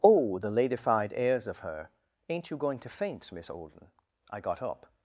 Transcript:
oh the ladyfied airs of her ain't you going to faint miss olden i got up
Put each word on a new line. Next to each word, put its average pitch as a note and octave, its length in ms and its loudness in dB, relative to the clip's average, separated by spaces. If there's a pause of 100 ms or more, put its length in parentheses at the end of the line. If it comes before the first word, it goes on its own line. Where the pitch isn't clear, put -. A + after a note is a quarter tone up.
oh C#3 360 6
the G#2 140 -4
ladyfied A2+ 640 2
airs B2 320 0
of F#2 120 -8
her D#2+ 300 -10 (400)
ain't E3+ 220 -6
you D#3+ 60 -6
going C#3 220 -4
to - 100 -16
faint F3+ 440 -10
miss E2+ 180 -12
olden D#2+ 380 -14 (440)
i G#2 80 -8
got F#2 220 -4
up - 260 -8 (160)